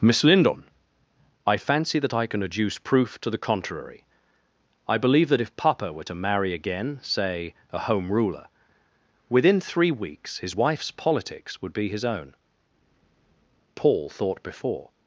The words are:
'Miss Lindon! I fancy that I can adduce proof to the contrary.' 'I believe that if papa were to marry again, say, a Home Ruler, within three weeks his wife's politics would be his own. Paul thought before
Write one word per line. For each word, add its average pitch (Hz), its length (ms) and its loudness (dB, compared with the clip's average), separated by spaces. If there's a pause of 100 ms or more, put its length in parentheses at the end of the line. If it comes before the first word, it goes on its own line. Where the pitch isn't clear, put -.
'Miss 113 200 4
Lindon! 151 400 6 (800)
I 104 120 4
fancy 151 420 0
that 135 140 -2
I 117 120 0
can 107 160 -4
adduce 98 420 -4
proof 131 380 0
to - 80 -4
the 107 80 -4
contrary.' 76 680 -6 (840)
'I 110 100 0
believe 135 320 4
that 131 120 4
if 110 140 -6
papa 104 380 0
were 78 160 -10
to 90 60 -8
marry 98 400 0
again, 101 480 -6
say, 90 520 -4 (200)
a 87 60 -4
Home 95 300 -2
Ruler, 95 360 0 (840)
within 160 320 4
three 175 320 0
weeks 92 460 -8
his 92 180 -8
wife's 139 380 -2
politics - 720 -4
would 90 100 -8
be 104 160 -2
his 107 160 -6
own. 80 300 -6 (1400)
Paul 90 340 2
thought - 360 -4
before 87 480 -6 (160)